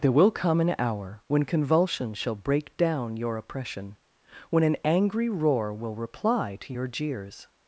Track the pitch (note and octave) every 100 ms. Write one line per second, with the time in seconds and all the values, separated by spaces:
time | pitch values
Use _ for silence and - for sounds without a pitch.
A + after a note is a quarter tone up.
0 | C3+ B2+ G3+ - F3+ D#3+ E3 - A#2+ G#2+
1 | F#2+ G#2 _ D3 C#3+ D#3+ C#3 D#3+ F3+ -
2 | A#2+ G#2 B2 G#2+ C#3 C#3+ - - E3+ D3+
3 | A#2 A2+ A#2+ A2+ - C#3 B2 - G2 G2+
4 | _ _ _ - - E3 D#3 D#3 D3+ F3
5 | G3+ G#3+ A#3 F#3+ D#3 B2+ G#2+ G#2 A2+ G#2+
6 | A#2 - G#3 A#3+ A2 G2 - B2 B2+ B2
7 | D3+ A#2+ G2 - - _